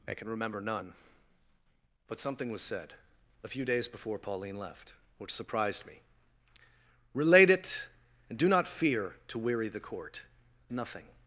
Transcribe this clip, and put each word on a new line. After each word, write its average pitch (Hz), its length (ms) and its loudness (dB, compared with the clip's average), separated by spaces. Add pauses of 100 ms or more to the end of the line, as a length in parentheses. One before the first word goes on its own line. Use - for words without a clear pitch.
"I 104 60 -6
can 107 140 -10
remember 110 320 -4
none. 101 340 -4 (1120)
But 113 120 -10
something 127 320 -6
was 104 100 -6
said, 90 340 -8 (480)
a 107 40 -14
few 131 180 -6
days 120 220 2
before 107 320 -6
Pauline 98 380 -6
left, 92 360 -12 (240)
which 98 140 -10
surprised 107 540 -2
me." 76 160 -18 (1120)
"Relate 175 360 10
it, - 380 0 (420)
and 117 80 -8
do 156 120 4
not 180 180 4
fear 113 480 -2 (120)
to - 120 -6
weary 113 300 0
the 104 100 -8
court. - 460 -10 (460)
Nothing." 117 360 -8 (180)